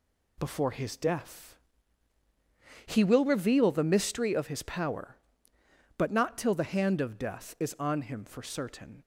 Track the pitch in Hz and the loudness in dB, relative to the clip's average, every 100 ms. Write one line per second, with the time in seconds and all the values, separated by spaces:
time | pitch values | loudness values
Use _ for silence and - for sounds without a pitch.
0 | _ _ _ - 147 - 139 127 127 - | _ _ _ -8 -6 0 -2 -2 -8 -2
1 | 160 165 - - - - _ _ _ _ | -2 -2 -6 -20 -20 -20 _ _ _ _
2 | _ _ _ _ _ _ - - - 220 | _ _ _ _ _ _ -20 -20 0 2
3 | 190 247 277 254 180 269 214 147 156 196 | 6 6 6 2 4 6 4 4 2 2
4 | - - 226 156 - 143 - 180 160 110 | 2 -2 0 0 -2 -8 -8 -4 -4 -4
5 | - - _ _ _ _ _ _ _ - | -8 -18 _ _ _ _ _ _ _ -2
6 | 156 214 247 - 240 170 160 190 196 180 | 0 2 0 0 -2 0 0 0 2 2
7 | 127 107 120 113 - - 156 - 147 151 | -2 -4 -8 -8 -16 -6 -6 -2 -2 -2
8 | 120 117 101 - - - 123 - - 110 | -4 -10 -10 -14 -10 -8 -8 -10 -18 -18